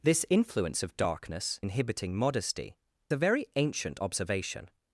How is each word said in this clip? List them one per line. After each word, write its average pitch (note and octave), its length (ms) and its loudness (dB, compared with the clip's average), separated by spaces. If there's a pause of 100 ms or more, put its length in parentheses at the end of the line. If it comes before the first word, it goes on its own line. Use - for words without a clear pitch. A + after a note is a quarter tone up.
This D#3+ 280 4
influence F3 500 2
of - 160 -6
darkness E2+ 640 -2
inhibiting G2+ 560 -2
modesty A2 600 -2 (360)
a D3+ 40 4
very G3+ 300 2 (100)
ancient C#3 440 0
observation. F#2+ 720 -4 (240)